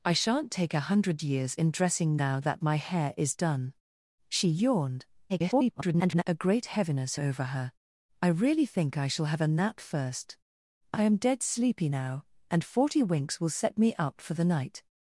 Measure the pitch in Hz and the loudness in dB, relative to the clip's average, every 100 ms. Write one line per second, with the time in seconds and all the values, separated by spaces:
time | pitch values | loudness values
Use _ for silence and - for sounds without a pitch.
0 | 180 165 - 262 277 - 165 151 139 202 | 2 0 2 0 -2 -4 0 0 2 2
1 | 190 151 147 135 131 - 165 - 180 - | 2 -2 0 0 -2 0 0 2 0 2
2 | 160 151 139 135 143 - 156 151 - 180 | 0 2 0 0 -2 -2 0 0 -2 -2
3 | 143 - 143 - 170 139 127 - _ _ | -2 -2 -4 0 -2 -2 -6 -12 _ _
4 | _ _ _ - 185 156 247 220 135 127 | _ _ _ 0 0 2 2 2 0 -6
5 | - - - 180 175 254 247 - 185 165 | -10 -20 -6 -2 2 2 2 0 0 2
6 | 175 170 175 165 180 226 - 214 170 139 | 4 2 0 0 2 0 0 -2 0 -2
7 | 131 - 143 131 131 135 127 _ _ _ | -4 -2 -2 -2 -4 -4 -6 _ _ _
8 | _ _ 180 165 254 311 277 - 147 147 | _ _ 0 2 2 2 0 0 -2 -2
9 | 139 - 151 160 156 156 202 - - 151 | -4 -2 -2 0 2 2 0 -4 -6 -4
10 | 131 127 - - _ _ _ _ _ 220 | -4 -8 -14 -20 _ _ _ _ _ 0
11 | 214 208 254 254 - 240 247 - 156 139 | 2 4 2 0 -4 0 0 0 0 0
12 | 131 135 - - _ 170 - 240 285 311 | -2 -6 -10 -20 _ -2 0 0 2 2
13 | 214 160 139 - 165 - - - 226 - | 2 0 0 -2 -4 -2 -2 2 2 2
14 | 147 - - 160 170 160 135 - _ _ | -4 -4 -8 0 2 2 -2 -10 _ _